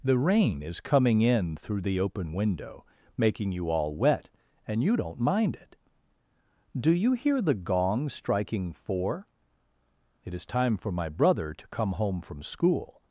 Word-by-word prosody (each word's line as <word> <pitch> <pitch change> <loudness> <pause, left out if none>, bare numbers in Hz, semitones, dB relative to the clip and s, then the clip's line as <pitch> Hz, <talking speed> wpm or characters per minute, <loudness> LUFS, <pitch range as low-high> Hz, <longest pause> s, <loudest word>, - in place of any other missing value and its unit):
The 130 -1 +4
rain 175 - +3
is 85 +3 -7
coming 125 -6 +4
in 110 -10 +2
through 105 +3 -5
the 95 0 -1
open 95 -4 -3
window, 100 -2 -3 0.3
making 105 -3 +1
you 90 -2 -4
all 75 -2 -1
wet, - - +2 0.4
and 110 +1 -1
you 215 - +3
don't 230 - -4
mind 195 - +2
it. - - -25 1.0
Do 145 +5 +3
you 200 +10 +3
hear 275 +3 +1
the 165 - +3
gong 95 - 0
striking 100 -6 -3
four? 95 +2 -4 1.0
It 90 - -9
is 90 - -7
time 125 -3 +1
for 105 +3 -5
my 85 -2 -3
brother 75 0 +2
to 80 - -19
come 105 -4 -2
home 95 -3 -2
from 75 -4 -13
school. - - -1
105 Hz, 165 wpm, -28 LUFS, 90-125 Hz, 1.0 s, The